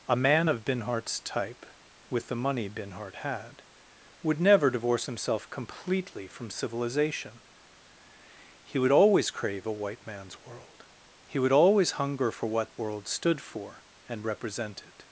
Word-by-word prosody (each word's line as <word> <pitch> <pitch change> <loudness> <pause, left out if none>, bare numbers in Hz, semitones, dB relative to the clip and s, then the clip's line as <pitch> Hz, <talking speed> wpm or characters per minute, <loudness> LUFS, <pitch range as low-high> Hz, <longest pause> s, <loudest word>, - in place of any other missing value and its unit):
A 125 - +4
man 150 +6 +5
of 125 -8 +1
Binhart's 120 -2 -2
type, - - -5 0.4
with 120 -1 -3
the 125 - -3
money 125 -4 -2
Binhart 100 -3 -10
had, - - -7 0.6
would 155 -1 0
never 185 -7 +7
divorce 120 0 0
himself 120 -5 -3
completely 185 - -5
from 110 +4 -12
civilization. 120 +8 -3 1.2
He - - -4
would 130 +1 +4
always 200 +6 +7
crave 100 +2 -5
a 110 - -1
white 105 +2 -8
man's 100 -4 -12
world; - - -19 0.4
he - - -8
would 130 0 +2
always 180 +6 +6
hunger 140 -4 0
for - - -5
what 110 0 -3
world 105 -3 -6
stood 165 -3 +1
for 105 -2 -12 0.2
and 115 -2 -8
represented. 110 -1 -6
120 Hz, 145 wpm, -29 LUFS, 110-140 Hz, 1.2 s, never